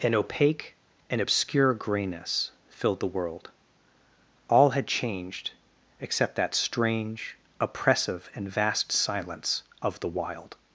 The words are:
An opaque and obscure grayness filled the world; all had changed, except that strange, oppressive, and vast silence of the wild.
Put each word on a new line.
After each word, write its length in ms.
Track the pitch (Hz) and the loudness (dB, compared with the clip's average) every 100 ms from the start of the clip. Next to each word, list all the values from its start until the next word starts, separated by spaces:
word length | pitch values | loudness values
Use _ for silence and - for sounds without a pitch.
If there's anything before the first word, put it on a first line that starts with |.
An 120 | 120 | 4
opaque 600 | 113 104 - 147 156 - _ _ _ _ | 2 0 2 2 2 -10 _ _ _ _
and 100 | 120 | -2
obscure 540 | - - - 143 135 | 0 0 0 4 4
grayness 760 | 113 - 101 95 85 - - - _ _ | 2 0 0 0 -6 -6 -6 -6 _ _
filled 320 | - 113 95 | -2 0 0
the 120 | 98 | -2
world; 360 | 92 87 82 - _ _ _ _ _ _ _ _ _ - | -2 -4 -6 -16 _ _ _ _ _ _ _ _ _ 4
all 220 | 120 139 | 6 6
had 180 | 131 120 | 4 -2
changed, 640 | - 117 95 90 - - - _ _ _ _ | -2 -2 -4 -6 -10 -12 -14 _ _ _ _
except 360 | 117 - 120 - | -6 0 0 2
that 180 | 92 | 0
strange, 840 | - - - 113 113 110 110 - - _ _ | 0 -2 0 2 2 -2 -8 -12 -14 _ _
oppressive, 680 | 117 - - 127 - 90 - - | -4 2 2 4 0 -6 -8 -8
and 120 | |
vast 460 | 98 95 107 101 - | -4 0 0 0 -2
silence 720 | - - 101 90 82 - - - _ | -2 -2 -4 -6 -8 -4 -6 -8 _
of 200 | 110 - | -4 -2
the 80 | 92 | -4
wild. 480 | 87 85 87 85 - _ | -4 -6 -8 -12 -20 _